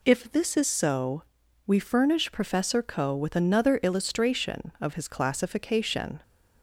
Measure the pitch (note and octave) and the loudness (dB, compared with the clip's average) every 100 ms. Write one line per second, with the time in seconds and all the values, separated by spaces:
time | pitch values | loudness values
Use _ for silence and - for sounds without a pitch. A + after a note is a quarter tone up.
0 | - B3 - D4 F4 D4+ C#4 - D#3 C3+ | 6 4 4 -2 0 0 0 0 0 0
1 | B2+ D3 - _ _ _ - G3 - A#3+ | -2 -6 -10 _ _ _ 0 0 2 2
2 | C#4 D#4+ - - G3+ F3+ F#3+ A#3+ - - | 4 2 -2 -4 -2 -2 0 -2 -2 -4
3 | C#3 C#3 D3+ F3 F3 G#3 B3+ C#4 A3 F#3 | -2 -2 -2 0 4 4 4 2 0 0
4 | - - A#3 B3+ - - - - D3+ D#3+ | -2 0 0 0 -4 -8 -12 -8 -6 -6
5 | - - C3 C#3 F3+ G#3 - A3 G#3+ - | -10 -2 -2 -2 -4 -6 -2 -2 -2 -4
6 | - D3+ - _ _ _ | -6 -10 -16 _ _ _